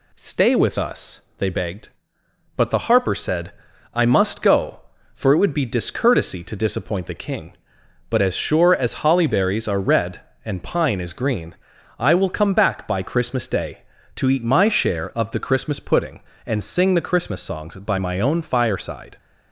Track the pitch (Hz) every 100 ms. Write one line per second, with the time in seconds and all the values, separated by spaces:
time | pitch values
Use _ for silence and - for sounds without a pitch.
0 | _ - - - 208 254 113 - 80 -
1 | - - _ _ 98 90 87 98 - _
2 | _ _ _ _ _ - 117 107 - 247
3 | 240 101 - 90 85 - _ _ _ 120
4 | 120 147 208 - 208 131 78 - - _
5 | _ - 135 156 196 143 127 117 - -
6 | 233 214 - 87 85 98 107 - - 98
7 | 87 87 - 127 82 - _ _ _ _
8 | _ 110 98 - - 156 175 156 127 -
9 | 151 180 156 107 95 104 110 101 98 147
10 | 90 90 _ _ 113 92 - 170 156 95
11 | 87 - 135 104 82 - _ _ _ -
12 | 123 180 190 - 208 190 175 104 - 98
13 | 95 123 120 - - 92 80 - - _
14 | _ - 131 135 113 143 214 - 110 82
15 | 85 117 110 113 - 131 - 143 - 143
16 | 71 71 - - - 107 - - 190 180
17 | - 175 - 95 - 80 78 95 101 95
18 | 92 90 117 165 160 123 117 95 - 65
19 | - - _ _ _